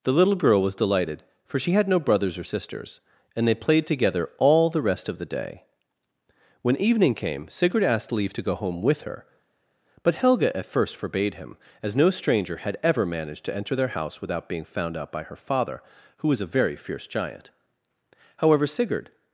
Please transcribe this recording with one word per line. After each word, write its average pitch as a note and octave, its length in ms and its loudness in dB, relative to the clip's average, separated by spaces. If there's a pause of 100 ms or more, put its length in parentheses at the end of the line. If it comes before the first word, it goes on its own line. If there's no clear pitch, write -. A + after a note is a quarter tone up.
The C3 80 0
little F#3 240 4
girl A#2 280 4
was G2 120 -2
delighted, F#2 480 0 (220)
for - 140 -6
she E3+ 140 -2
had G3+ 140 2
no F#3 120 2
brothers G2+ 400 2
or E2+ 40 -8
sisters, - 600 -8 (340)
and A#2 100 0
they A2+ 100 4
played D#3 300 2
together G2 520 0
all D#3+ 320 4
the D#3+ 120 -2
rest G2+ 280 -2
of F2 80 -6
the E2 80 -8
day. A#1 400 -8 (960)
When B2 160 2
evening G3+ 380 2
came D#2 340 -6
Sigurd F3+ 340 0
asked A#2+ 280 0
leave G#2 220 0
to - 80 -6
go F#2 140 -2
home F2+ 260 -4
with C#3 200 2
her, - 240 -12 (760)
but - 120 2
Helga A#3+ 420 2
at F#2 80 -6
first - 320 -2
forbade G2+ 380 -2
him, C2+ 220 -14 (260)
as G2+ 120 -4
no D3+ 140 6
stranger G#2 480 0
had - 240 -6
ever D#3 240 2
managed D#2+ 400 -6
to - 100 -4
enter G#2 200 -4
their B2+ 200 -4
house D#2 280 -6
without F2 260 -4
being E2 160 -6
found E2+ 320 -6
out D2+ 160 -8
by D#2+ 120 -6
her - 120 -14
father, A2+ 460 -4 (360)
who D#3 120 -2
was A#2+ 100 2
a G2 60 -2
very E2+ 320 0
fierce - 280 -10
giant. D#2 440 -8 (880)
However, D3+ 280 4
Sigurd D3+ 440 -2 (240)